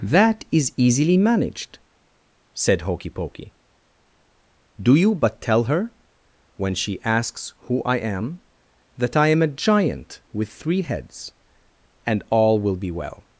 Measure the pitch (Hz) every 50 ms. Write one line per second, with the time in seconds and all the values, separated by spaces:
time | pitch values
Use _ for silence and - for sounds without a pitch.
0 | - 101 127 185 220 226 220 - - - - 160 139 - _ - 123 123 120 135
1 | 151 165 185 185 196 220 240 208 117 78 - - - _ - - _ _ _ _
2 | _ _ _ _ _ _ _ _ _ _ _ - - - 98 87 80 98 90 82
3 | - 87 - - 87 - _ - - - _ _ _ _ _ _ _ _ _ _
4 | _ _ _ _ _ _ _ _ _ _ _ _ _ _ _ - 95 117 135 160
5 | 185 214 220 156 120 107 - _ - - 110 117 117 113 143 175 220 233 _ _
6 | _ _ _ _ _ _ _ _ _ _ _ - 98 95 95 - - 101 98 -
7 | - 113 113 117 120 - _ - - - _ _ - - 123 135 - 123 127 123
8 | 90 113 98 92 104 139 175 180 _ _ _ _ _ _ _ _ _ _ _ -
9 | 123 117 - 151 151 156 156 160 165 151 139 - - 214 214 208 196 143 76 67
10 | - _ - - _ _ - 104 107 107 - - - 156 180 190 170 135 110 73
11 | 62 - - - - - _ _ _ _ _ _ _ _ _ _ _ _ _ _
12 | _ - 110 101 - _ 113 113 110 110 113 107 101 101 95 92 95 90 82 85
13 | 73 71 - - _ _ _